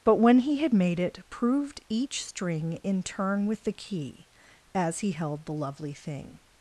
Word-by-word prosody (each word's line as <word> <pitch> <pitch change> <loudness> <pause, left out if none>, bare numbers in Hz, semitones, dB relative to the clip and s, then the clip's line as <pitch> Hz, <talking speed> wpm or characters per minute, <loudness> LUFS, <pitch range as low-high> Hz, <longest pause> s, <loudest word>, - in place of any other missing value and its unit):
But 220 -2 +8
when 235 +4 +9
he 285 +3 +2
had 315 -3 +1
made 180 -5 +4
it 180 +1 -2
proved 280 +4 0
each 240 +5 -2
string 165 -3 -4
in 190 -1 0
turn 200 +2 -1
with 215 0 -2
the 215 - -1
key, 165 - -9 0.5
as 165 -3 0
he 205 -2 0
held 155 -2 -5
the 155 - -7
lovely 150 0 -6
thing. 145 -1 -11
190 Hz, 180 wpm, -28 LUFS, 165-220 Hz, 0.5 s, when